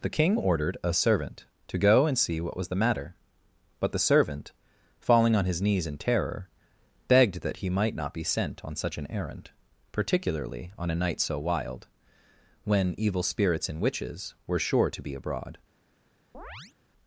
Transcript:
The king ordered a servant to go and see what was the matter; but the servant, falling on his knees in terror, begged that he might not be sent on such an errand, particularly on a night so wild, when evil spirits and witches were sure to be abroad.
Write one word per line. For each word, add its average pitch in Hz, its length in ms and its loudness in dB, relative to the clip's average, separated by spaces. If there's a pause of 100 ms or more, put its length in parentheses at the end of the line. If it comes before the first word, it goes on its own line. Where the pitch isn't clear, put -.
The 95 80 -2
king 165 260 2
ordered 90 480 2
a 87 100 2
servant 90 520 0 (220)
to - 100 -6
go 107 300 6
and 135 100 0
see 82 240 0
what 82 160 -4
was 92 120 -4
the 92 120 -2
matter; 85 340 -2 (640)
but - 120 0
the 92 100 -2
servant, 131 500 2 (480)
falling 117 360 6
on 98 100 4
his 90 160 0
knees 98 240 2
in 73 140 -6
terror, 87 500 -2 (580)
begged 120 340 4
that - 160 -4
he 92 120 -4
might 98 240 0
not 73 180 -4
be 80 120 -6
sent 80 420 -4
on 78 100 -6
such - 220 -4
an 76 140 -6
errand, 90 400 -8 (400)
particularly 82 840 -2
on 87 140 -4
a 82 60 0
night 87 260 -2
so - 160 -2
wild, 73 500 -4 (760)
when 98 340 2
evil 95 240 0
spirits 90 480 2
and 78 100 -6
witches 87 540 -4 (140)
were 90 100 0
sure 107 320 2
to 73 140 -8
be 71 100 -6
abroad. 69 460 -6 (1500)